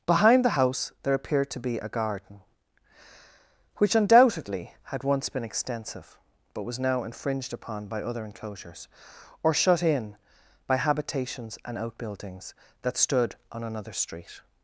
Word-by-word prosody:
Behind 220 +9 +7
the 240 - +2
house 130 -1 +1
there 140 - +1
appeared 140 +1 0
to 130 - -6
be 120 -2 -3
a 105 0 -7
garden, 100 -3 -5 1.4
which 205 +1 +4
undoubtedly 205 - +6
had - - -7
once 140 0 +1
been 130 -3 -5
extensive, 115 0 -6 0.4
but - - -6
was 120 +1 -6
now 130 -1 0
infringed 135 +3 -5
upon 105 -3 -8
by 110 +1 -5
other 120 -2 -5
enclosures, 105 -5 -11 0.6
or 160 0 +4
shut 175 +1 +4
in 125 -10 0 0.5
by 130 -1 +3
habitations 130 -6 -2
and 120 -1 -6
outbuildings 105 -5 -8 0.3
that 125 0 -2
stood 125 -4 +3 0.2
on 115 - -8
another 110 -2 -7
street. 85 +1 -5
125 Hz, 145 wpm, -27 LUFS, 110-140 Hz, 1.4 s, Behind